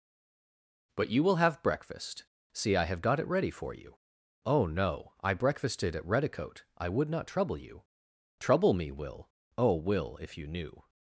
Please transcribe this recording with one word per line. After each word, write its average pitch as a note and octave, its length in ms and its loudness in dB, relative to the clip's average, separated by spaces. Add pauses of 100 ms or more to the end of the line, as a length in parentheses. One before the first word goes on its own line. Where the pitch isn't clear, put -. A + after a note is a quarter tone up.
(960)
But D#2 120 0
you B2 140 2
will F#3 140 4
have E3 260 2
breakfast; - 640 -4 (260)
see, G2 240 2
I E2+ 100 4
have E2+ 160 -4
got C3+ 180 2
it - 80 -4
ready E3+ 240 0
for - 200 -8
you." - 240 -16 (480)
"Oh C3 220 4
no; E2 560 -2
I F#2+ 120 2
breakfasted B2 600 0
at D#2 120 -6
Redicote. A#2 580 -2 (140)
I F2 100 -4
would C3+ 220 0
not D#3+ 180 -6
trouble D3+ 300 -2
you." - 260 -16 (560)
"Trouble E3 320 6
me, E2+ 180 0
Will! C#2 400 -10 (280)
Oh, A2+ 160 6
Will, D#2+ 480 0
if - 160 -10
you D2 100 -10
knew!" D#2 360 -8 (220)